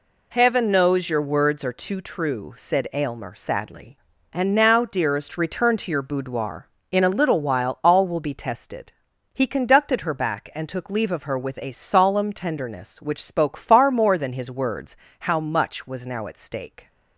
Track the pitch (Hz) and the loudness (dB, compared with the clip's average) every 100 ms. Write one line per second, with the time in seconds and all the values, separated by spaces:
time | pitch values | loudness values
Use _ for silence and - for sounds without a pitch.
0 | _ _ _ 240 247 247 226 190 180 185 | _ _ _ 2 4 4 2 4 4 4
1 | 170 156 143 147 147 151 131 - - 190 | 2 -2 0 2 2 0 -6 -6 -6 -6
2 | - - 160 120 76 - - 143 - 143 | -8 -6 -4 -4 -8 -10 -2 -2 -2 -4
3 | 139 117 95 98 - 110 107 82 117 - | -4 -6 -12 -8 -4 -2 -4 -14 -18 -20
4 | _ _ _ 170 190 208 220 226 240 190 | _ _ _ -4 0 4 4 4 2 0
5 | 156 143 - - 165 - 240 226 - 147 | 0 0 -4 -4 -4 0 0 0 -2 -4
6 | 135 143 135 120 107 87 - _ _ 185 | -2 -6 -4 -4 -4 -8 -16 _ _ 2
7 | 185 196 277 185 143 127 127 - 170 185 | 2 2 2 2 2 0 0 2 4 6
8 | 190 170 147 139 139 117 - 76 - _ | 4 -2 -4 -6 -6 -6 -8 -12 -14 _
9 | _ _ _ - 269 277 247 269 - 247 | _ _ _ -2 -2 0 4 4 4 -4
10 | 156 139 123 104 - 156 156 190 - 208 | -2 -2 -2 -4 -8 -8 -4 -6 -4 -2
11 | 220 220 143 131 135 - 135 120 - 190 | 0 -2 -2 -4 -4 -6 -4 -2 4 6
12 | 190 202 208 202 175 156 127 95 95 - | 6 2 -2 -4 -6 -4 -6 -8 -10 -8
13 | 147 147 - - 147 - - 233 277 247 | -6 -4 -2 0 0 -2 6 6 6 4
14 | 214 180 135 127 123 127 127 87 - - | 2 2 -2 -4 -6 -4 -4 -4 -8 -14
15 | - _ - 160 156 160 131 - - 131 | -18 _ -2 -2 0 0 -2 -4 -10 -10
16 | 123 120 101 - - 107 82 - - _ | -6 -6 -8 -10 -8 -8 -10 -16 -20 _
17 | _ | _